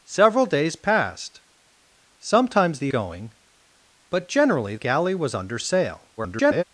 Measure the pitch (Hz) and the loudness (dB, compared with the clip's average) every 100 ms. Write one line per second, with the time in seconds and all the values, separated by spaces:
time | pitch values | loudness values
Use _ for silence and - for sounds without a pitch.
0 | - - 214 233 240 143 160 - - 214 | -8 4 4 4 0 0 0 -2 0 0
1 | 101 85 - - _ _ _ _ _ _ | 0 -6 -16 -18 _ _ _ _ _ _
2 | _ _ - 220 254 240 175 147 139 131 | _ _ 0 2 4 2 2 0 -2 -2
3 | 95 87 110 _ _ _ _ _ _ _ | -4 -10 -14 _ _ _ _ _ _ _
4 | _ 180 180 277 294 160 101 107 123 139 | _ -4 -2 2 2 2 -2 -4 0 0
5 | 180 190 143 101 95 117 - 185 135 - | 0 -2 -4 -4 -6 -8 -2 0 0 -6
6 | _ - 110 110 285 - - | _ -8 -6 0 0 0 -2